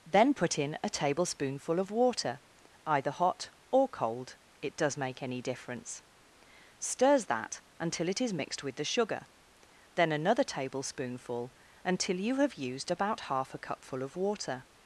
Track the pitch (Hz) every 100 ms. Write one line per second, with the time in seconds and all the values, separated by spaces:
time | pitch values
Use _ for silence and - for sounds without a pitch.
0 | - 190 254 - 170 - 143 156 156 -
1 | 147 143 175 - 139 139 - 165 190 214
2 | 254 226 135 117 - - - - - 143
3 | 143 139 175 - - - - 254 269 -
4 | 117 120 127 - - - 147 - 151 147
5 | 131 127 131 127 127 123 - 120 113 -
6 | - - - - - - - - - -
7 | 262 285 196 113 - - - - 165 -
8 | 170 190 254 175 - - 139 127 151 -
9 | 226 135 - - - - - - - -
10 | 165 151 165 240 - - 135 135 139 -
11 | 123 123 - 120 123 - - - 180 185
12 | - 180 208 262 285 - 127 131 - 175
13 | 202 - - 135 135 - - - - 131
14 | 135 175 196 208 - 131 - -